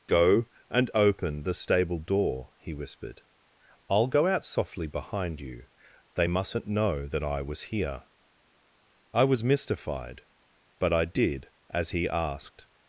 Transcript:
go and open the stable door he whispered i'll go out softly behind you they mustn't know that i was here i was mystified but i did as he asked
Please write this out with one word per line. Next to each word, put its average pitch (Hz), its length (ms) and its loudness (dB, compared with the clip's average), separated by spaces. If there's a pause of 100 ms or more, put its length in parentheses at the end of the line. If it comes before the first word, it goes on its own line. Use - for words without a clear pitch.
go 92 400 6 (220)
and 123 240 0
open 92 500 2
the 90 100 -2
stable 90 460 0
door 78 600 -2
he 85 140 -8
whispered 67 480 -10 (680)
i'll 107 180 4
go 143 200 2
out 190 180 -2
softly - 420 -2
behind 78 540 -4
you 62 240 -12 (500)
they 87 120 2
mustn't 87 400 -2
know 101 420 0
that 73 160 -2
i 71 180 -2
was 71 220 -6
here 69 400 -4 (1080)
i 120 120 4
was 131 200 2
mystified 71 760 -2 (580)
but 85 140 2
i 82 100 4
did 85 460 0 (200)
as 85 200 -2
he 85 180 0
asked 78 580 -4 (240)